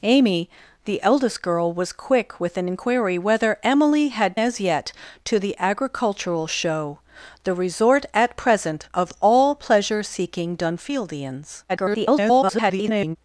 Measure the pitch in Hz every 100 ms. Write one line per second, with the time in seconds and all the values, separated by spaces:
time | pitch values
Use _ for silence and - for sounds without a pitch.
0 | 202 269 233 175 175 - - _ - 202
1 | 196 269 240 - 180 170 170 170 180 -
2 | - 262 - - 175 - 180 185 240 247
3 | 202 180 196 220 226 - 220 277 302 302
4 | 294 220 196 202 233 233 190 151 - -
5 | - - - 214 196 - 185 208 269 -
6 | 233 196 180 170 160 - 170 156 147 -
7 | _ - - - - 180 180 - 220 277
8 | - 214 240 - 254 208 165 156 - -
9 | 175 - 202 247 277 285 - 214 196 214
10 | 202 - 175 - 170 175 165 175 - 285
11 | 180 147 135 131 147 - - 185 190 214
12 | 220 196 208 254 285 214 214 190 214 214
13 | 165 160